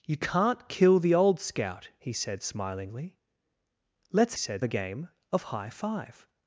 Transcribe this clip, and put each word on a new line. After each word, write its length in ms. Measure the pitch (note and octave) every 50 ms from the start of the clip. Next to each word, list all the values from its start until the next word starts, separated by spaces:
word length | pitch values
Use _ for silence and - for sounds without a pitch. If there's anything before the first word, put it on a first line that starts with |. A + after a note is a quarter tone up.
| _
"You 120 | - D3+
can't 500 | C#3+ - - - F3 G3+ A#3 B3 - -
kill 320 | _ - - F#3 F#3 F#3 F#3
the 140 | E3 F3 E3
old 260 | E3+ F#3+ G3+ F#3 -
scout," 500 | - - - - A2 F#2+ F2+ F#2 - - _ _
he 140 | - B2+ A#2
said, 300 | - - A#2 G2+ F#2 -
smilingly. 720 | - - G#2+ G2 F#2+ F#2+ F#2+ G2 F#2+ A2 B2 D#3 F#3 _ _ _ _ _ _ _ _ _ _ _ _ _ _ _ _ _ _ _ _
"Let's 240 | - G3+ A#3 A#3 -
said 300 | - - - G#2 G2
a 60 | B2+
game 420 | A#2 A#2+ G#2 F#2+ F#2 G2 B2+ E3+ - _ _ _ _
of 140 | - F#3 -
high 260 | - B2+ G#2+ G2 A2+
five." 580 | - - - G#3+ A3 G3 - - - - _ _ _ _ _